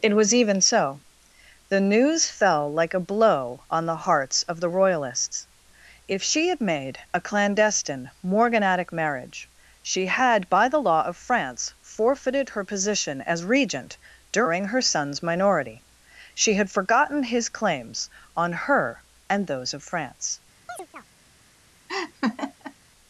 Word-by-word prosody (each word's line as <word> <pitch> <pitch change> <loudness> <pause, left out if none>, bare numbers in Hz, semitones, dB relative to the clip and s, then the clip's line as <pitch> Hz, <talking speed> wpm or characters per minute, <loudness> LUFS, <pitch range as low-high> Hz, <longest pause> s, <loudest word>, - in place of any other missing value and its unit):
It 215 -2 +4
was 215 0 +5
even 210 -6 +3
so. 165 -9 +4 0.7
The 195 - +3
news 245 +12 +4
fell 145 -1 +1
like 165 +3 0
a 185 -1 -2
blow 180 - +1
on 165 0 -1
the 165 -1 -4
hearts 135 -3 +2
of 170 -1 -7
the 175 0 -1
royalists. 170 -9 0 0.6
If 195 -1 -3
she 315 +3 +3
had 360 -1 -1
made 150 - -3 0.2
a 180 - 0
clandestine, 205 -10 +1
morganatic 195 -3 +2
marriage, 150 - -5 0.4
she 185 0 -1
had 225 -4 +3
by 185 +7 +5
the 305 +2 +1
law 160 - +3
of 175 - -7
France 130 - -3
forfeited 260 +3 -1
her 205 - -6
position 195 -7 -2
as 170 +3 -3
regent 255 +5 0 0.3
during 170 +4 +1
her 255 +6 -1
son's 145 - +1
minority; 170 - 0 0.5
she 220 -2 +4
had 205 -1 0
forgotten 230 +9 +2
his 240 -2 -1
claims 135 - -4 0.3
on 170 +1 -1
her 275 +11 0 0.3
and 200 +1 0
those 135 -3 -5
of 145 - -15
France. - - -6
190 Hz, 135 wpm, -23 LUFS, 160-220 Hz, 0.7 s, was